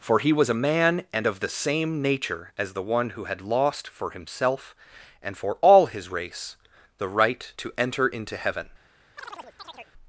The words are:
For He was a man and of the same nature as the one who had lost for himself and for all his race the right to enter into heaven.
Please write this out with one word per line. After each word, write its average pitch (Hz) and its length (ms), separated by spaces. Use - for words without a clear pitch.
For 110 160
He 143 160
was 147 160
a 117 140
man 165 500
and 110 140
of 101 140
the 98 80
same 160 520
nature 131 560
as 95 160
the 95 80
one 117 300
who 95 140
had 95 140
lost 123 480
for - 220
himself 127 680
and 98 160
for 98 240
all 190 240
his 98 240
race 90 480
the 98 100
right 110 480
to - 220
enter 127 280
into 107 300
heaven. 87 320